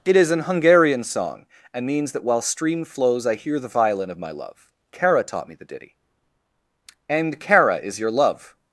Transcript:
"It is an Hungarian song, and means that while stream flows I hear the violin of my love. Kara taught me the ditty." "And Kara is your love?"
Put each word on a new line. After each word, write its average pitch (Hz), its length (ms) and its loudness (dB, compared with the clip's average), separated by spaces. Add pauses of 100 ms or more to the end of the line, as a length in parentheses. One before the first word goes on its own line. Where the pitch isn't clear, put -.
"It 190 120 2
is 175 160 6
an 165 100 0
Hungarian 165 640 4
song, 80 420 -6 (280)
and 123 120 -8
means 143 260 -4
that - 120 -8
while 117 180 0
stream 160 440 -4
flows 123 420 0
I 110 80 0
hear 147 240 -6
the 123 80 -10
violin 107 420 0
of 87 80 -10
my 82 140 -10
love. 67 400 -16 (200)
Kara 170 320 0
taught - 260 -8
me 80 80 -18
the - 100 -20
ditty." - 320 -16 (1120)
"And 156 300 -2
Kara 151 380 4
is 98 220 -8
your 110 120 -2
love?" 117 440 -2 (180)